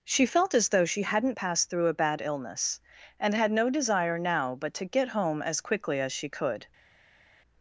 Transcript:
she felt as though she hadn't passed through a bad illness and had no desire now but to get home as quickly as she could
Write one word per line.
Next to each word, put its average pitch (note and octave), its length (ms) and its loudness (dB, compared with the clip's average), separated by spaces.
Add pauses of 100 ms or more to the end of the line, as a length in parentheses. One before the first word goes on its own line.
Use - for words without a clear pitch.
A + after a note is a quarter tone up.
she - 220 4
felt E4+ 300 2
as A3+ 140 4
though F#3 160 4
she G3 180 -2
hadn't A3 340 0
passed F3 340 -2
through F3 200 0
a D#3+ 40 2
bad D3+ 280 0
illness C3+ 580 -6 (400)
and G#3 160 0
had A3 160 2
no A3+ 180 2
desire G#3 480 0
now E3 380 0
but D3+ 200 -6
to G3 100 -6
get B3+ 240 0
home F3 340 -2
as D#3+ 180 -4
quickly E3+ 380 -2
as C3 140 -2
she - 160 -8
could B2 380 -4 (960)